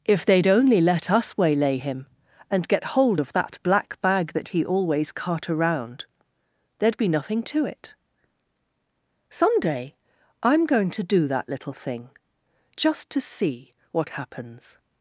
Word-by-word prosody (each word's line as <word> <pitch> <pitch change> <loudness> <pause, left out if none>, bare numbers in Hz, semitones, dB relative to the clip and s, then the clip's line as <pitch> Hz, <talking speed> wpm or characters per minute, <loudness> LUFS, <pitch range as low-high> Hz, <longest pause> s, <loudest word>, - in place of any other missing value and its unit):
If 205 -6 +3
they'd 190 -2 +5
only 220 +1 +6
let 175 +1 +2
us 225 +2 +1
waylay 145 -7 +2
him 130 0 -7 0.4
and 190 -4 -1
get - - -1
hold 235 - +4
of 140 -3 -3
that - - -2
black 195 +3 +1
bag 185 -4 +1
that 160 - -4
he 170 -4 0
always 160 -5 0
cart 170 -1 -5
around 160 -6 -2 0.7
there'd 220 +1 +2
be 220 -6 0
nothing 205 +9 -1
to 300 +4 -1
it. - - -9 1.4
Some 425 +6 +3
day 125 +4 -4 0.5
I'm 325 +2 +4
going 220 - +2
to 215 - -4
do 175 -4 +2
that 135 -2 -3
little 140 +1 -8
thing, 125 -2 -10 0.7
just 315 0 0
to 280 - -1
see 125 - -4 0.2
what 165 -2 -2
happens." 125 -3 -12
170 Hz, 150 wpm, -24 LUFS, 140-210 Hz, 1.4 s, only